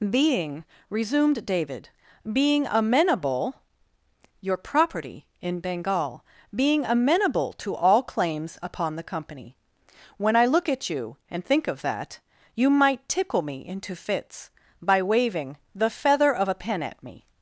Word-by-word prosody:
Being,' 190 - +1 0.2
resumed 250 +4 +1
David, 160 - -3 0.4
'being 285 +6 +2
amenable 225 - +2 0.9
your 190 -1 -1
property 320 - -1
in 175 0 -4
Bengal 175 -5 -3 0.3
being 285 +5 +2
amenable 275 - +2
to 200 - -6
all 195 +8 +5
claims 160 -7 -3
upon 170 -3 -4
the 165 - -8
company; 150 - -10 0.6
when 215 +2 +2
I 235 +1 +7
look 325 +6 +2
at 265 -5 -2
you 130 -6 -6
and 175 +1 -6
think 280 - +2
of - - -4
that, - - -5 0.4
you 250 +4 +4
might 275 -2 +4
tickle 375 - 0
me 140 -4 -9
into 190 0 -8
fits 195 +3 -6 0.3
by 195 -1 +4
waving 185 - 0 0.2
the 220 +3 +2
feather 285 +5 +4
of 195 -4 0
a 190 - +1
pen 195 -2 -4
at 140 - -8
me. - - -17
205 Hz, 140 wpm, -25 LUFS, 170-270 Hz, 0.9 s, I